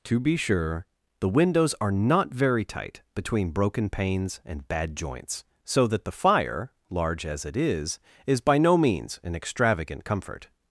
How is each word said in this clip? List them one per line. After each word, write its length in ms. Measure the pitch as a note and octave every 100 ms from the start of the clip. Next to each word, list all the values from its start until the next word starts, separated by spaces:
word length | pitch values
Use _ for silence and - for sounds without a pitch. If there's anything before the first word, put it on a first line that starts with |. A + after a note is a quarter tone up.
To 140 | - A#2+
be 160 | C3+
sure, 500 | E3 - F#2 D#2+ E2 - _ _ _
the 100 | G2
windows 460 | A#2 F3+ E3 D#3+ -
are 120 | G#2
not 420 | G2 A2 F3 -
very 320 | B2+ C3+ A#2+
tight, 360 | G2+ - G1+ - _
between 360 | - - A2 F2+
broken 380 | E2 G2+ B2 G#2
panes 520 | - F#2+ F#2+ F#2+ -
and 220 | - D2 C2+
bad 280 | D#2+ D#2+
joints, 480 | D#2 D#2 B1+ - - _ _
so 240 | - C#3 A#2+
that 180 | G#2+
the 60 | -
fire, 600 | - F#3 G3+ C2+ D#2 B2 _ _
large 360 | F2 E2 E2
as 200 | D#2+ D2
it 100 | D2+
is, 440 | G#2+ D#3+ E2+ D2+ - _ _
is 160 | - C3
by 160 | - C#3+
no 200 | E3 F3
means 420 | C3+ E2+ A1 -
an 120 | F2
extravagant 680 | E2+ - - A#2 G#2 D#2+ C#2+
comfort. 460 | - G2+ - - - _ _